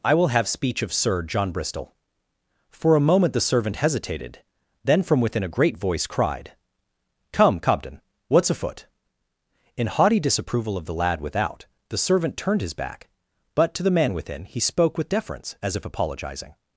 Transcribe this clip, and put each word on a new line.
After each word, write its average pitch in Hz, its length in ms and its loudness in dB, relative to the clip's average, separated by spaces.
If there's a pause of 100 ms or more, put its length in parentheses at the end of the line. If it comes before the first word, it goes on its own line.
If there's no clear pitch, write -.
I 131 120 4
will 170 120 2
have 120 200 2
speech - 340 -4
of 101 100 -4
Sir 95 300 0
John 95 300 -2
Bristol." 80 420 -8 (760)
For 160 240 4
a 147 140 4
moment 175 240 4
the 117 80 0
servant 107 340 0
hesitated, 92 640 -4 (420)
then 156 200 4
from 147 180 2
within 110 240 0
a 85 120 -6
great 147 200 2
voice 87 300 -2
cried, 73 460 -4 (800)
"Come, 139 260 4
Cobden, 73 400 -2 (280)
what's 165 200 4
afoot?" - 380 -4 (880)
In 117 120 -2
haughty 208 300 4
disapproval 120 600 -2
of 80 80 -8
the 85 80 -6
lad 85 260 0
without, 76 460 -4 (240)
the 104 80 -4
servant 175 400 0
turned 196 240 -2
his 85 100 -4
back, - 380 -10 (440)
but 160 200 2
to - 80 -6
the 190 80 2
man 151 240 2
within 76 320 -8
he - 140 -8
spoke 165 360 0
with 156 140 -4
deference, - 560 -6
as 98 120 -2
if - 80 -4
apologizing. 73 680 -6 (220)